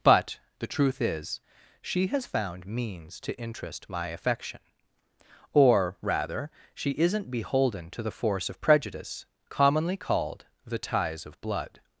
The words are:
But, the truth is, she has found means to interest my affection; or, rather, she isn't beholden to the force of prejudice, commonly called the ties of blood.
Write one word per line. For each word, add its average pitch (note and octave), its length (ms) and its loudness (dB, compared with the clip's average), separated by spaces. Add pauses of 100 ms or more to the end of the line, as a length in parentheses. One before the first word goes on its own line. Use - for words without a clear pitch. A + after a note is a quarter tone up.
But, G#2+ 360 6 (180)
the A#2 100 -4
truth C#3 340 0
is, E2 400 -4 (400)
she F#3 260 -2
has B3+ 180 -2
found F#2 400 -6
means G2 540 -8
to - 200 -6
interest A2+ 500 -10
my F2 180 -4
affection; - 540 -4 (920)
or, A2 480 6
rather, F2 480 -2 (240)
she - 180 -4
isn't F3 380 0
beholden A#2 640 0
to - 100 -8
the G#2+ 100 -4
force G2+ 380 -2
of - 120 -10
prejudice, G2+ 640 2 (240)
commonly D#3 480 2
called E2 480 -2 (200)
the A2+ 140 -4
ties E2 460 -2
of D#2 160 -16
blood. G2 400 -6 (180)